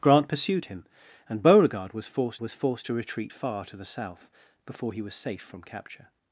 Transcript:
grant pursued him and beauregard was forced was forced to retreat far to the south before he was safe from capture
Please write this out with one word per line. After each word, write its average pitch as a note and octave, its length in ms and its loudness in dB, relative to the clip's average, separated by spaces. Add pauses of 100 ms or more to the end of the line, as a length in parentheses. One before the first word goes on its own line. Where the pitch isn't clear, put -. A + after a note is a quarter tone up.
grant C#3+ 260 6
pursued E3+ 380 -2
him F2+ 200 -14 (440)
and A2 140 -6
beauregard D3 500 6
was A2 140 -8
forced A#2+ 340 -4
was A2+ 140 -8
forced B2+ 320 -4
to B2+ 80 -4
retreat A2+ 400 -6
far G#2 360 -6
to G2+ 100 -18
the F#2+ 80 -14
south F#2 440 -12 (360)
before - 280 -8
he G#2+ 80 -8
was G2+ 140 -10
safe G2+ 280 -8
from G2 200 -18
capture - 460 -16 (220)